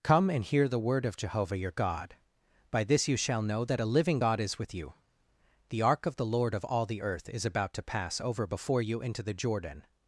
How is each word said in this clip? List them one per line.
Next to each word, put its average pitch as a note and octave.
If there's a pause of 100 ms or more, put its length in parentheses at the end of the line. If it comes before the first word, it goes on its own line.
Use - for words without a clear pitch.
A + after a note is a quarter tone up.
Come F3
and C3+
hear C#3+
the B2
word B2
of A2
Jehovah G2+
your F#2
God. E2+ (560)
By A2
this C#3
you C#3
shall A2+
know G#2+
that B2+
a A2+
living D3
God A2+
is G#2
with -
you: D#2+ (760)
the A2
ark B2
of D3+
the B2+
Lord A2+
of G2+
all A#2
the G#2
earth G2
is G#2
about G2+
to G#2
pass F#2
over A#2+
before B2
you A2
into A2+
the G#2
Jordan. F2 (240)